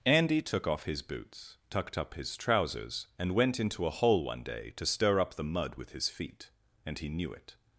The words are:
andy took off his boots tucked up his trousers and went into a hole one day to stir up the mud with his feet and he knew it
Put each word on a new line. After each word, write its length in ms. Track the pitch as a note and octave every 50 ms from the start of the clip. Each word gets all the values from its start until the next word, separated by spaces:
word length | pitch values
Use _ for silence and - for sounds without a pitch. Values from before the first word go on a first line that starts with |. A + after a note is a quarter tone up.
| _
andy 360 | B2+ C#3+ D#3+ E3 D#3 D#3 D#3
took 240 | D#3 - - F#2+ -
off 200 | E2 D2+ D2+ -
his 180 | - D#2 C#2+ -
boots 540 | - C#2+ A#1 G#1+ - - - - - - _ _ _
tucked 260 | - G2+ F#2 - -
up 200 | E2+ D2+ - -
his 200 | - C2+ - -
trousers 680 | - - - A#2 G#2 E2+ C#2+ - A#1 A1 A#1 - - - _ _
and 180 | - F2+ F2+ F#2
went 240 | A2 B2 C3 B2+ -
into 260 | A2+ G#2 - - F2
a 40 | D#2+
hole 340 | D#2 - A#2+ A#2+ A2 F2 C#2+
one 200 | B1+ A#1+ B1 A#1+
day 280 | B1 A#1+ A1+ A1 A1+ -
to 80 | - E2+
stir 340 | - - - A2 G#2 G2 F#2+
up 140 | F2+ - -
the 100 | - D#2+
mud 320 | D2+ E2 F2+ D2+ C#2 C#2
with 160 | C2+ B1 -
his 160 | - C2+ -
feet 440 | - - - F2 C2 - _ - - _ _ _ _ _ _ _
and 120 | D#2 D#2
he 120 | - D#2+ D2
knew 240 | D#2 E2+ F2 C#2 G1+
it 240 | - _ - - _ _ _ _